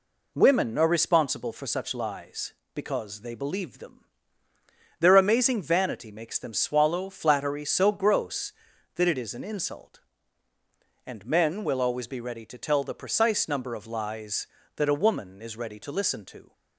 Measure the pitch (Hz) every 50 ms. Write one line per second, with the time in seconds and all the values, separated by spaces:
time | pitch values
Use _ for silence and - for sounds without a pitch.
0 | _ _ _ _ _ _ _ 139 180 269 277 214 143 113 110 139 160 160 170 160
1 | - - 175 165 151 131 - 135 127 120 110 - 139 123 - 139 123 - - 120
2 | 117 107 98 92 87 - - - - - _ _ _ _ _ 151 - - 143 123
3 | 110 101 98 104 107 120 120 110 135 143 170 208 185 131 104 127 110 85 53 _
4 | _ _ _ _ _ _ _ _ _ _ _ _ _ _ _ _ _ _ _ _
5 | 160 180 190 196 185 196 220 254 240 - 254 220 156 131 165 180 190 170 127 -
6 | - 110 104 107 117 - - - - 117 110 - - - 147 151 151 156 170 180
7 | 190 190 - - - 156 143 143 139 143 143 147 147 - - - 185 208 202 -
8 | 185 208 208 139 95 90 - - - - _ _ _ _ _ _ _ _ _ -
9 | 180 175 151 131 120 104 - 120 151 202 220 190 - - 92 64 - _ _ -
10 | _ _ _ _ _ _ _ _ _ _ _ _ _ _ _ _ _ _ _ _
11 | _ 131 123 104 95 117 151 175 170 151 170 208 208 160 135 131 127 123 123 127
12 | 120 - 135 123 117 123 117 117 113 _ - 117 - - 151 143 135 131 120 -
13 | - 120 - - 220 233 208 - - - 147 135 117 127 117 110 98 110 113 113
14 | 107 104 110 113 110 104 - - - _ _ _ _ _ _ - 151 143 147 147
15 | 175 220 202 135 98 92 95 98 110 117 104 110 117 113 107 107 - 147 143 185
16 | 196 - - 113 98 - - 95 - _ _ _ _ _ _